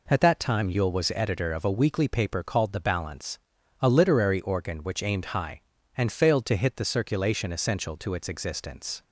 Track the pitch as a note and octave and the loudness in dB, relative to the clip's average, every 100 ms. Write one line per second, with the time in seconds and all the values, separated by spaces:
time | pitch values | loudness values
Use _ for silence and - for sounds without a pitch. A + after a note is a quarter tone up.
0 | - C#3 E3+ E3 - G#2+ G2 F#2 F#2+ F2+ | 2 4 6 4 0 0 2 2 2 0
1 | E2+ - G#2+ F2+ E2+ D#2+ G2+ G2 D3+ - | -2 -2 -2 -2 -2 -2 -2 2 2 2
2 | D3 - G#2 F#2 - A#2+ A2 G2+ F#2 F2 | 0 0 -2 -2 0 0 0 0 0 -2
3 | D#2 D2 - - _ _ _ _ C3 C3 | -4 -10 -12 -14 _ _ _ _ 4 6
4 | F#3 C3 G2 F#2+ - F#2 E2+ D#2+ F2 F#2 | 6 4 4 0 0 -4 -4 -8 -6 -4
5 | G2+ G2+ F2+ G2 D#2+ C2+ _ _ _ - | -2 -2 -2 -6 -6 -12 _ _ _ -2
6 | A#2+ - D#3+ C#3+ - G2+ B2+ - G2+ B2 | -2 4 4 4 2 0 0 -2 -2 -2
7 | - G2 G2 G#2+ F#2 E2+ - G2 - D#2 | -2 0 0 -2 -4 -4 -2 -2 -4 -6
8 | - F2 - E2+ - - - B1+ - - | -6 -4 -6 -6 -6 -6 -10 -12 -12 -12
9 | _ | _